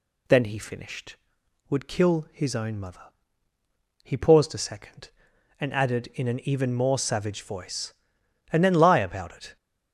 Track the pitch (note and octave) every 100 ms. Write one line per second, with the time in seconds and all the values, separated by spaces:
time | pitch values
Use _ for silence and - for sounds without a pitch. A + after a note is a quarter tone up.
0 | _ _ _ C3 G#2+ G#2+ - - - -
1 | - - _ _ _ _ _ C#3 - -
2 | F3+ E3 D3+ - C#3+ A#2+ A2 G#2+ F#2 -
3 | - _ _ _ _ _ _ _ _ _
4 | - C3 - D#3 C#3 G#2 - G#2 - -
5 | - _ _ _ _ _ C#3 C3+ C3+ A#2+
6 | A#2+ - B2 B2 - C#3 C3 B2 C3 C3+
7 | - A2+ G#2 G2+ - G2 - - - _
8 | _ _ _ _ _ E3 F#3+ E3+ E3+ D#3+
9 | F#2+ F#2+ F2 - - - _ _ _